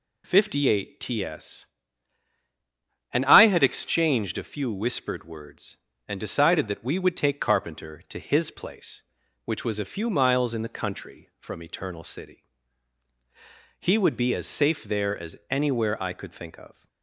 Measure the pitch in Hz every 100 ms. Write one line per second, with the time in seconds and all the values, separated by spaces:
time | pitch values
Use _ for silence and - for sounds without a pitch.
0 | _ _ - 185 208 143 139 104 - _
1 | - 117 85 78 - - - _ _ _
2 | _ _ _ _ _ _ _ _ _ _
3 | _ - 135 165 220 185 139 - - -
4 | 165 127 101 - 87 147 131 98 117 -
5 | - 87 80 80 73 73 - - _ _
6 | - 98 107 - 147 180 107 104 120 180
7 | 180 - 143 139 - 101 - 78 80 78
8 | - 92 - 147 160 - 80 69 - -
9 | _ _ _ _ - 110 120 107 98 -
10 | 226 170 127 127 123 113 110 - 104 98
11 | 78 69 90 _ - 87 82 - 95 85
12 | 82 - 78 76 _ _ _ _ _ _
13 | _ _ _ _ - - _ _ - 214
14 | 185 110 123 95 87 - 143 156 104 104
15 | 101 101 85 - _ 135 147 123 110 107
16 | 92 90 92 - 85 - - - _ _